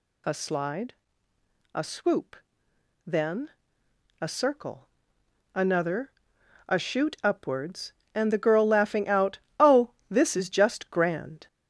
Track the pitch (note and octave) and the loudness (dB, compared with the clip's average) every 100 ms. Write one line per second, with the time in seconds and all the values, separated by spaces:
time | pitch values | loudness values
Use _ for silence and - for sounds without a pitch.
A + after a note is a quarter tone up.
0 | _ _ - D3 - D3 C#3+ D#3 B3 _ | _ _ -8 -6 -6 -6 -4 -6 -10 _
1 | _ _ _ _ _ _ _ - D#3 - | _ _ _ _ _ _ _ -10 -8 -4
2 | F4 C4+ - - _ _ _ _ _ _ | -2 -2 -4 -20 _ _ _ _ _ _
3 | - D#3 D#3 F#3+ D4 _ _ _ _ _ | -4 -2 -2 -6 -10 _ _ _ _ _
4 | _ _ D#3+ - B3+ C#4+ C3 B2 _ _ | _ _ -10 -4 -4 -4 -12 -14 _ _
5 | _ _ _ _ _ F#3+ F#3+ F3+ E3+ F#3+ | _ _ _ _ _ -2 0 0 0 -4
6 | C#4 _ _ _ _ _ - F#3 - B3 | -8 _ _ _ _ _ -4 -4 -2 -2
7 | D4+ - G3+ G3 - C3 D3+ - - _ | -2 -2 -2 -2 -6 -6 -8 -12 -18 _
8 | _ G#3+ A3 G#3+ A3+ A3 G#3+ G#3+ G#3 G#3+ | _ -4 -2 0 4 4 4 2 2 -2
9 | G3+ G3 G3 - _ - D4 C4 A#3+ _ | 0 0 0 -4 _ 4 8 8 4 _
10 | _ G3+ - F#3 F#3 - G#3+ - - F3 | _ 0 2 0 -4 2 2 2 -6 0
11 | E3+ E3+ - D#3 - _ | 0 0 -10 -18 -20 _